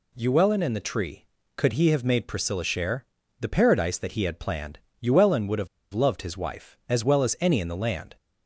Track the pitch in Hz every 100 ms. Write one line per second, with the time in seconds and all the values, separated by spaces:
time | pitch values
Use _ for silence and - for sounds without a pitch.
0 | _ 120 120 139 196 208 156 107 - 117
1 | 82 - _ _ _ - 135 123 165 151
2 | 120 123 - 101 - 98 82 90 87 127
3 | _ _ _ _ - - 240 139 87 -
4 | 98 - 90 82 - 80 76 - _ _
5 | 117 143 202 139 101 107 92 _ _ 101
6 | 135 98 92 95 82 - - _ - 120
7 | 113 143 127 - 180 135 85 87 113 85
8 | - - _ _